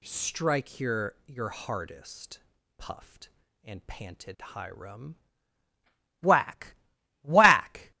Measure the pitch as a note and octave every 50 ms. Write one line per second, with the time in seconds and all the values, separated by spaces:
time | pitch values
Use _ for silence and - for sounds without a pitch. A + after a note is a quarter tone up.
0 | - - - - - - - - E3 D#3+ D3 C#3 B2+ - - - C3+ A#2+ A2+ A2
1 | G#2+ G2+ - _ _ - C3+ B2 A#2 G#2 - - - - A#2 F#2+ E2 - E2 C#2
2 | - - - - - - - - _ _ _ _ _ _ _ - - - - -
3 | - - - - - - _ _ _ _ _ _ _ A2+ G2+ F#2 _ - - -
4 | G#2+ F#2 F2+ _ - - F#2+ - - - - G2+ F#2 F#2 F#2 - F#2+ G2 G2+ A2
5 | C3 D3+ E3 _ _ _ _ _ _ _ _ _ _ _ _ _ _ _ _ _
6 | _ _ _ _ - F#3 F3+ D3 - - - _ - - - _ _ _ _ _
7 | _ _ _ _ - C#3 D#3+ G3+ A3 G3 D3 F#2+ - - - - - - _ _